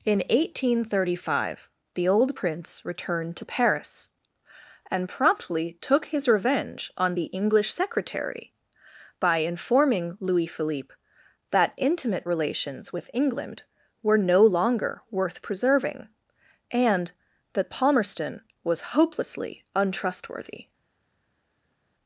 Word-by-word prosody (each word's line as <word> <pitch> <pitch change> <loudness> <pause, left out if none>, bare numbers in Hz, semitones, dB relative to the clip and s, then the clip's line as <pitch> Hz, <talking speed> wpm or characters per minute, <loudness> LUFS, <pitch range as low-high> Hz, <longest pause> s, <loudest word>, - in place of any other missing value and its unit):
In 205 -4 +2
eighteen 245 -4 +2
thirty 190 -5 -1
five - - -3 0.2
the 180 0 -1
old 245 +8 +4
Prince 170 - -4
returned 170 -1 -4
to - - -7
Paris, 245 -1 0 0.8
and 185 -1 -2
promptly 170 - +1
took 280 +3 +2
his 290 -4 -2
revenge 235 +5 +1
on 180 -1 +1
the 175 -3 -3
English 215 +2 +2
secretary 405 +5 -3 0.7
by 175 -3 +4
informing 175 - +2
Louis 180 -4 +1
Philippe 155 -4 -5 0.6
that - - +4
intimate 260 - 0
relations 150 -5 -2
with 175 - -7
England 260 +1 -2 0.4
were 215 0 +5
no 185 0 +5
longer 220 +3 +3
worth 190 -2 -2
preserving, 260 +8 0 0.6
and 205 -8 +2 0.4
that 195 -2 -1
Palmerston 240 -5 +1 0.2
was 170 -1 -2
hopelessly 320 0 0
untrustworthy. 190 -1 -3
195 Hz, 105 wpm, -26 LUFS, 175-250 Hz, 0.8 s, were